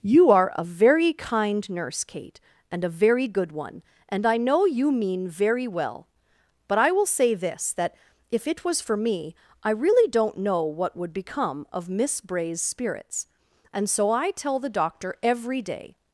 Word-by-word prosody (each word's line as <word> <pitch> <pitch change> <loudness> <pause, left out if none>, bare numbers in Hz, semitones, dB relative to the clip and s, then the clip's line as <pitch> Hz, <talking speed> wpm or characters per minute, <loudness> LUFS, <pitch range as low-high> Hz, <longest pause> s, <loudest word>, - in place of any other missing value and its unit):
You 285 - +8
are 190 -1 +6
a - - -3
very 245 - +5
kind 210 -7 -2
nurse, 175 -3 -4
Kate, - - -15 0.3
and 175 +1 -5
a 180 - 0
very 230 +10 +3
good 190 -6 -3
one, 150 -1 -10 0.3
and 200 +3 -2
I 225 0 +4
know 275 +10 +3
you 290 -5 +2
mean 185 -6 -2
very 220 +8 0
well; - - -6 0.6
but 200 - +1
I 255 - +6
will 405 +3 +3
say 245 -10 +3
this 180 -4 -3
that 175 -1 -3 0.4
if 235 +4 -2
it 335 +3 -4
was 345 -3 +1
for 220 - -2
me, 195 -8 -3 0.3
I 215 - +1
really 415 - +5
don't 220 - 0
know 190 -4 0
what 165 +4 -4
would 175 -1 -7
become 190 - -5
of 180 0 -7
Miss 235 +9 -1
Bray's 170 -4 -4
spirits, 240 +5 -4 0.5
and 200 0 -1
so 205 +1 +3
I 245 - +1
tell 285 -8 -3
the 280 +1 -6
doctor 165 -2 -3
every 240 +2 0
day. - - -10
215 Hz, 180 wpm, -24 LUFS, 180-255 Hz, 0.6 s, You